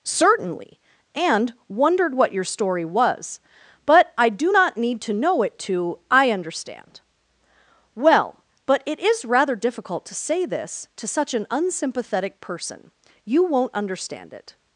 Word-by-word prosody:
"Certainly, 425 +7 +1 0.3
and 245 -9 +1
wondered 310 - +2
what 260 - +3
your 190 -2 -3
story 185 -2 -3
was; 220 +10 -1 0.5
but 335 +3 +7
I 240 -1 +5
do 315 - -1
not 375 - +4
need 235 0 -2
to 215 - -4
know 320 - +1
it 485 -1 -4
to" 175 -3 -4
"I 260 -1 +7
understand. 175 -6 -8 0.9
Well, 300 +9 +4 0.3
but 270 0 +2
it 300 +1 -5
is 450 +4 +1
rather 260 +3 +3
difficult 225 -6 -5
to 200 - -14
say 330 - -2
this - - -7
to 220 - -10
such 295 +3 -2
an 220 -4 -3
unsympathetic 245 - -3
person; 175 -3 -10 0.3
you 290 +11 +3
won't 260 -8 0
understand 200 -3 -7
it. - - -19
250 Hz, 145 wpm, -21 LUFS, 205-320 Hz, 0.9 s, but